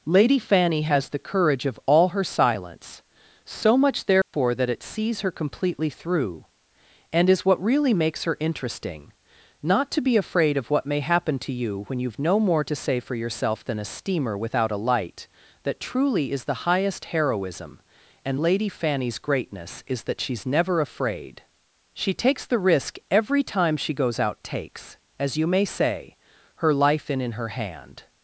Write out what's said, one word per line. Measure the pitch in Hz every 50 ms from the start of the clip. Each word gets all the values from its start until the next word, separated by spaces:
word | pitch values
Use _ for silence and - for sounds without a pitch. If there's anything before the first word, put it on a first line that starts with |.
| _
Lady | 156 170 190 220 254 277 262
Fanny | - - 208 180 180 170 165 151
has | 151 156 156 139 135 -
the | - 143
courage | _ - - 190 180 156 139 131 -
of | 139 123 - _
all | - 147 160 175 180
her | 165 202 185
silence | - - - 143 123 113 101 90 87 - - - - - - _ _ _ _ _ - _ _ _
so | - - - - 214 233
much | 262 269 277 - - -
therefore | - 190 190 190 _ - 151 131 123 123
that | 123 127 120
it | 120 -
sees | - - - 214 214 226 226 -
her | - 185
completely | - - 156 147 - - - 180 165 - 156 151
through | - - - 165 180 165 123 98 85 78 - _ _ _ _ _ _ _ _ _ _ _ _ _ -
and | 170 175 185
is | 185 180 -
what | 190 185 -
really | 170 220 254 294 294 269 226
makes | 170 160 160 - - -
her | 170 147 -
interesting. | 151 160 156 - - 117 - - - 95 80 76 73 - _ _ _ _ _ - - _ _ _
Not | - 156 185 240 285 -
to | - 311
be | 247 262 240
afraid | 214 180 - - 180 160 151 143
of | 139 120 -
what | 147 139 -
may | 143 143 147
happen | 131 151 170 175 - 165 143 127
to | - -
you | 131 123 120 110 101 98 101
when | - 135 123
you've | 123 123 104
no | - 139 160 190 220
more | 220 196 170 156 147
to | - 156
say | - - - 131 123
for | - - 131
yourself | 117 113 117 113 - 135 113 110 - -
than | - 113
a | 107 104
steamer | - - - _ 202 185 165 135 117 104
without | 101 110 113 - 123 113 104
a | 107
light | 101 107 127 123 113 92 85 _ - - _ _ _ - - _ _ _
that | 139 - _
truly | - - - 254 277 285 247 175 143 120
is | 139 131 -
the | - 131 - -
highest | 175 180 190 196 196 180 - -
heroism, | - - 160 151 139 117 101 98 92 85 - 87 73 64 - _ _ _ _ _ _ _ _ _
and | 139 131 135
Lady | 160 170 185 196 214 202
Fanny's | - - - 156 143 135 127 120 113
greatness | - - - 143 135 127 - 104 90 85 - - - -
is | - 131 120 -
that | - 123 -
she's | - - 123 110 -
never | 127 135 156 175 180 180 165
afraid. | 147 - - - 135 117 98 82 71 65 62 - - _ _ _ _ _ _ _ _ _ _
She | - - 196 185
takes | - - 254 285 - -
the | - 254 214
risk | 180 185 170 139 - - _ - _ _
every | 180 214 220 208 277 285 -
time | - - 202 175 160 156
she | 147 - -
goes | 143 143 135 123 113
out | - 117 107 - _ -
takes, | - - 110 80 - _ - - - - _ _ _ _
as | - 139 139 -
you | 151 160
may | 170 180 190 202
say, | - - - 160 123 101 85 67 - _ _ _ _ _ _ _ _ _
her | - - 156 147
life | 139 143 143 151 147 - -
in | 143 131
in | 127 120
her | 110 113 120 110
hand. | 95 127 113 95 82 73 65 64 - - - _ _ _